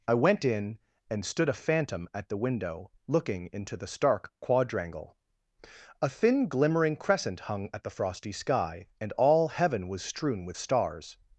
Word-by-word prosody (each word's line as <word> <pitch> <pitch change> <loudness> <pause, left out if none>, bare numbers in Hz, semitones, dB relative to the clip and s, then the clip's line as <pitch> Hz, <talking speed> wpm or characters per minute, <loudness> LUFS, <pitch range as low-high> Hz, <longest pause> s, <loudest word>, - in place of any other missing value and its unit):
I 115 - +5
went 200 +11 +5
in, 110 -4 -1 0.3
and 105 -3 -4
stood 165 -1 +1
a - - +2
phantom 145 - -1
at 100 0 -8
the - - -3
window, 105 -6 -3 0.2
looking 110 - -1
into 100 0 -8
the - - -10
stark - - +1
quadrangle. 125 -10 -1 0.9
A 150 - +2
thin 240 - +4
glimmering 155 +2 +3
crescent 165 - 0
hung 105 -1 -6
at - - -9
the - - -6
frosty 95 +3 -5
sky, 95 - -2
and 110 -1 -6
all 155 +4 +6
heaven 160 - +1
was 95 -1 -6
strewn 120 - -3
with 90 -1 -10
stars. - - -1
120 Hz, 165 wpm, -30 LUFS, 100-155 Hz, 0.9 s, all